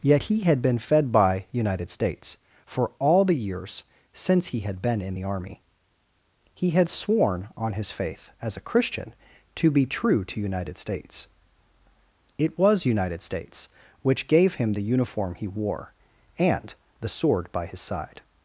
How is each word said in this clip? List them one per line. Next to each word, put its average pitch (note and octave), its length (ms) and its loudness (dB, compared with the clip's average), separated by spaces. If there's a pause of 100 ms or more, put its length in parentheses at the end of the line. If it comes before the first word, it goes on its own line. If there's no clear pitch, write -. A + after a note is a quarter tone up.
Yet C#3+ 220 4
he G#3+ 180 0
had D3+ 220 2
been B2 160 2
fed D3+ 320 2
by F#2+ 400 4
"United G2 400 -2
States" - 460 -4 (280)
for - 340 -2
all E3+ 260 4
the F#3 100 2
years F#2+ 480 -6 (300)
since F#3 340 2
he A#2 140 -4
had G2 200 -6
been A#2 200 0
in F#2+ 160 -4
the F#2 100 -6
army. F#2+ 380 -6 (920)
He F3+ 160 0
had E3+ 180 4
sworn A2 680 0
on A2+ 160 -4
his G#2 180 -2
faith - 400 -6 (100)
as A2+ 160 -6
a - 100 -14
Christian - 480 -2 (400)
to D#3+ 160 4
be C#3 160 2
true D3 380 0
to - 160 -8
"United F#2 360 -4
States." - 520 -6 (1080)
It D#3 220 -2
was G3 260 4
"United F#2 380 0
States" - 480 -6 (320)
which C3 240 0
gave F3+ 300 4
him G#2+ 180 0
the G2+ 140 -2
uniform A2 460 0
he G#2 140 -6
wore, G2+ 460 -6 (440)
and - 380 0 (240)
the A2 80 -6
sword G2+ 460 0
by F2 120 -2
his F#2 140 -10
side. - 400 -6 (240)